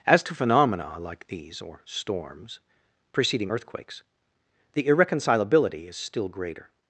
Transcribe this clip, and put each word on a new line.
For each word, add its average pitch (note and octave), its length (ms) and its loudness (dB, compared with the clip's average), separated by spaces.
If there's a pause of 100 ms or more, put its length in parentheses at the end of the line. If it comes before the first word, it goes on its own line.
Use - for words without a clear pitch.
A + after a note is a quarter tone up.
As E3+ 180 6
to F3 120 -8
phenomena A2+ 640 2
like E2+ 280 -12
these, D#2+ 340 -14
or F2 240 -16
storms, E2+ 760 -10 (520)
preceding A#2+ 380 0
earthquakes, - 560 -8 (720)
the C#3 140 -2
irreconcilability B2+ 1000 4
is F2+ 80 -16
still - 320 -6
greater. F2 420 -10 (200)